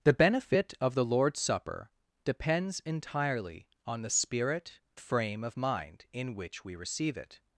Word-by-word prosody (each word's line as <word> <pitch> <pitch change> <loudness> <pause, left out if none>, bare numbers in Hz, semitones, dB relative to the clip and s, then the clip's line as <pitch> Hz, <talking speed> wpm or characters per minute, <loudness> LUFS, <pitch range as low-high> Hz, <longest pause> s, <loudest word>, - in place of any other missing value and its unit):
The 145 - +9
benefit 195 - +5
of 130 0 +2
the 130 -2 +4
Lord's 130 +5 +3
Supper - - -2 0.3
depends 175 +4 0
entirely 145 - -3 0.2
on 115 0 -5
the 110 - -7
spirit 130 +7 +1 0.2
frame 110 -3 -1
of 120 - -6
mind 110 - -3
in 125 -1 -6
which 95 -2 -10
we 90 -2 -10
receive 135 - -3
it. - - -12
130 Hz, 150 wpm, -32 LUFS, 115-155 Hz, 0.3 s, The